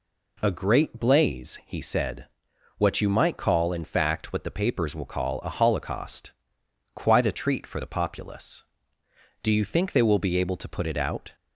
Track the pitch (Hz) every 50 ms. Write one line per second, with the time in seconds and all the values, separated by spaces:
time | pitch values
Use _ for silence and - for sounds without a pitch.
0 | _ _ _ _ _ _ _ - - 101 90 - 95 98 113 139 156 - - 113
1 | 113 120 135 151 160 92 67 64 64 - - - _ _ - 82 - - - 90
2 | 71 65 60 60 - _ _ _ _ _ _ _ _ _ _ _ 104 101 - -
3 | 104 101 98 107 131 175 - - - 110 90 82 85 87 90 85 80 - - 90
4 | 78 76 80 - - - - 92 - 87 - - 101 120 123 - 82 76 - 78
5 | 71 - - 69 65 65 67 - - - - - 113 117 110 78 - - 65 53
6 | 50 - - - - - _ _ _ _ _ _ _ _ _ _ _ _ _ -
7 | - 113 110 120 123 110 - - - 143 139 - - - - 76 67 - - 90
8 | 87 - - - 50 50 50 - - - - - _ _ _ _ _ _ _ _
9 | _ _ _ _ _ _ _ _ - 110 107 107 104 - - 165 190 185 - 131
10 | 117 110 104 98 - 92 87 90 90 87 92 - - - - - 85 80 80 73
11 | 69 71 95 - _ - _ _ _ _ _